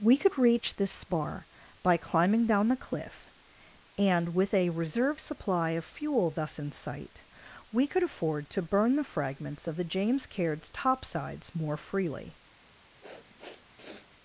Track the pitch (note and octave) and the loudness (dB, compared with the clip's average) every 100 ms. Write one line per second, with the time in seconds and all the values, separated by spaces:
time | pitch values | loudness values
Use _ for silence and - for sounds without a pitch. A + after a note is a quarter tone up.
0 | G#3 C4+ - - B3 A#3+ - - G3 - | 6 6 4 6 4 6 0 -2 -2 -2
1 | - E3 D3 D#3 - - - - F#3+ E3+ | -2 -2 -2 -6 -12 -20 -20 -2 2 2
2 | - E3 F3+ A3+ A3+ G3+ A3 B3+ - D#3 | 2 2 4 4 4 2 2 0 -2 -6
3 | - - - - - - - - - - | -6 -14 -20 -20 -20 -20 -20 -20 -12 0
4 | G3 F3 E3+ E3+ G3 G3 F3 E3 E3 A#3 | 4 4 2 0 2 2 2 0 -2 0
5 | C4 D4+ - - - F3+ E3 E3 - - | 0 0 -6 -6 0 0 0 -2 -6 -6
6 | D4+ C4+ F3 D#3 D#3 - D3 - - C#3 | 0 2 2 0 -6 -6 -8 -8 -8 -8
7 | - - - - - - - A3 C#4+ F#4 | -12 -16 -20 -20 -20 -20 -4 0 2 2
8 | F4 - D#3+ D3+ D3 - E3+ G3+ A3+ C#4+ | 0 0 -2 -2 -4 -4 2 2 4 2
9 | C#4+ - C#3 C#3 C#3+ D3 - D#3 E3+ F#3 | 0 -2 -4 -4 -8 -6 -6 -4 -2 0
10 | G#3 C4+ - - E3 D#3 - - C4 C4 | 0 0 -2 -2 -2 -2 -8 -2 0 0
11 | - D#3 C#3 C#3+ - E3 D3+ D3 - G3 | -4 -6 -6 -10 -8 -6 -4 -4 -4 -2
12 | F3+ - - - - - - - - - | -2 -4 -10 -18 -20 -20 -20 -20 -20 -20
13 | - - - - - - - - - - | -18 -18 -20 -18 -18 -18 -20 -20 -18 -18
14 | - - | -20 -20